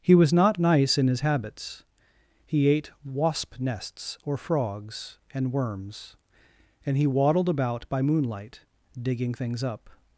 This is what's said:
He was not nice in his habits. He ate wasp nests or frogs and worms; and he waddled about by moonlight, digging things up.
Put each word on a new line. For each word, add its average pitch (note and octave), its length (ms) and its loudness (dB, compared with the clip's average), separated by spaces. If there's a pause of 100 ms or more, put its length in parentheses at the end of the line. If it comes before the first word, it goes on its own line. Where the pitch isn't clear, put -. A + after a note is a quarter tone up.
He F3+ 140 8
was E3 180 6
not F#3 260 4
nice D#3+ 380 4
in C3+ 100 2
his B2+ 140 0
habits. C#3 640 -6 (640)
He C#3+ 220 2
ate D3 240 2 (140)
wasp C#3 540 -4
nests - 680 -8
or C#3+ 100 -2
frogs G#2+ 840 -6 (160)
and C3 200 -2
worms; G#2+ 640 -6 (680)
and C#3 120 0
he D3 100 2
waddled C#3+ 400 2
about C3 400 -2
by C3+ 140 -2
moonlight, B2+ 600 -2 (400)
digging B2 320 -4
things A#2 320 -6
up. A#2 260 -8 (280)